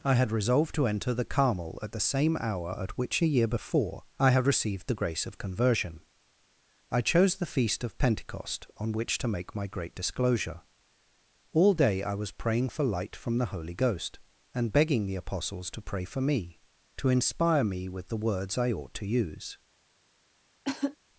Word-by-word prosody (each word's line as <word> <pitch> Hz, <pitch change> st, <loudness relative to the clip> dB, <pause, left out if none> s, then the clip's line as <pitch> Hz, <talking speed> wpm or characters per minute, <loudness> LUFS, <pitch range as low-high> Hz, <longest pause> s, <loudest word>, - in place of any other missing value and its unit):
I 135 Hz, -1 st, +4 dB
had 125 Hz, -3 st, +3 dB
resolved 125 Hz, +8 st, +2 dB
to 145 Hz, -5 st, +3 dB
enter 105 Hz, +3 st, -1 dB
the 120 Hz, 0 st, -1 dB
Carmel 110 Hz, -, +1 dB
at 105 Hz, -, -6 dB
the 110 Hz, -, -6 dB
same 145 Hz, +10 st, +3 dB
hour 95 Hz, -, -3 dB
at 95 Hz, -1 st, -7 dB
which 125 Hz, +6 st, 0 dB
a 165 Hz, -, +5 dB
year 125 Hz, -7 st, +4 dB
before 115 Hz, 0 st, -1 dB, 0.2 s
I 135 Hz, -1 st, +7 dB
had 130 Hz, +1 st, +4 dB
received 105 Hz, -9 st, +2 dB
the 125 Hz, -, 0 dB
grace 85 Hz, -6 st, -1 dB
of -, -, -11 dB
conversion. 95 Hz, -5 st, 0 dB, 0.9 s
I 125 Hz, -, +2 dB
chose 180 Hz, -, +5 dB
the 190 Hz, -2 st, -3 dB
feast 125 Hz, -7 st, 0 dB
of 120 Hz, -, -6 dB
Pentecost 115 Hz, -5 st, -1 dB
on 110 Hz, +1 st, -3 dB
which 115 Hz, +2 st, 0 dB
to -, -, -2 dB
make 95 Hz, -4 st, -4 dB
my 100 Hz, -1 st, -3 dB
great 90 Hz, -3 st, -7 dB
disclosure. 95 Hz, -4 st, 0 dB, 0.9 s
All 190 Hz, +6 st, +7 dB
day 115 Hz, -, +3 dB
I 100 Hz, 0 st, -2 dB
was 105 Hz, -1 st, -4 dB
praying 120 Hz, +3 st, 0 dB
for 150 Hz, -, -2 dB
light 100 Hz, -7 st, -2 dB
from 115 Hz, 0 st, -2 dB
the 125 Hz, -1 st, +1 dB
Holy 85 Hz, -3 st, -7 dB
Ghost, 115 Hz, -5 st, -1 dB, 0.4 s
and 120 Hz, -3 st, -1 dB
begging 145 Hz, -8 st, +4 dB
the 95 Hz, 0 st, -3 dB
Apostles 95 Hz, 0 st, -5 dB
to 115 Hz, -, -9 dB
pray 100 Hz, -2 st, -5 dB
for 130 Hz, +9 st, -5 dB
me, 120 Hz, -, -1 dB, 0.4 s
to 135 Hz, -, 0 dB
inspire 145 Hz, +4 st, +4 dB
me 95 Hz, -3 st, -2 dB
with 95 Hz, 0 st, -8 dB
the 115 Hz, -, -3 dB
words 100 Hz, -3 st, -1 dB
I 125 Hz, -1 st, +2 dB
ought -, -, -8 dB
to 105 Hz, -, -5 dB
use. 105 Hz, -7 st, -2 dB
115 Hz, 185 wpm, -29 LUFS, 95-130 Hz, 0.9 s, I